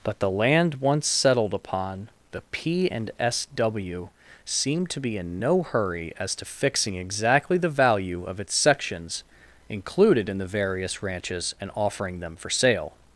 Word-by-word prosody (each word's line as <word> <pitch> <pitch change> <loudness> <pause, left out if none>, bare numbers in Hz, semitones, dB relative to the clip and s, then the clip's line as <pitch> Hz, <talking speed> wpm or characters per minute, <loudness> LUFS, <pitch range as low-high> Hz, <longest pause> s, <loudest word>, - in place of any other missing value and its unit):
But - - -5
the 100 - +1
land 145 - +4
once 140 +2 +2
settled 120 -6 +4
upon, 95 +1 -5 0.2
the - - -9
P. 180 +3 0
and 110 - -6
S. 120 0 0
W. 100 -8 -3 0.4
seemed 165 +6 0
to 145 - -4
be 120 -5 -4
in 90 -1 -8
no 175 - +3
hurry 85 - -3
as - - -2
to - - -10
fixing 100 - 0
exactly 110 - +2
the 175 -1 +1
value 100 - +2
of 95 -1 -8
its - - -5
sections 85 0 +2 0.5
included 110 - +3
in 95 -1 -4
the 95 - -5
various 95 0 -3
ranches 90 -2 -4
and 100 -1 -8
offering 100 -3 -3
them 85 -2 -10
for - - -12
sale. - - +2
105 Hz, 165 wpm, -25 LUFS, 95-135 Hz, 0.5 s, land